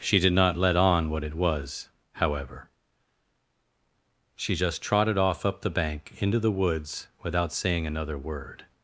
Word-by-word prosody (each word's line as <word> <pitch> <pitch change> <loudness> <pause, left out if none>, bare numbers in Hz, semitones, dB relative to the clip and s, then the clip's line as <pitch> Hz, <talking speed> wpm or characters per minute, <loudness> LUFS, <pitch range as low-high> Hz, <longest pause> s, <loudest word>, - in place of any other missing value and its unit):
She 100 - +4
did 95 -1 +5
not 90 -2 +4
let 90 0 +3
on 85 -3 +4
what 80 -1 -3
it 75 0 -6
was, 80 -6 -2 0.2
however. 70 -4 -3 1.6
She - - -2
just - - -1
trotted 105 0 +2
off 95 -2 +1
up - - -1
the - - -2
bank 75 -2 -3
into 100 +3 +2
the 110 0 +2
woods 85 -7 -2
without 85 -1 -1
saying 85 -2 0
another 80 -1 -4
word. 75 +1 -9
85 Hz, 155 wpm, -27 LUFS, 75-95 Hz, 1.6 s, did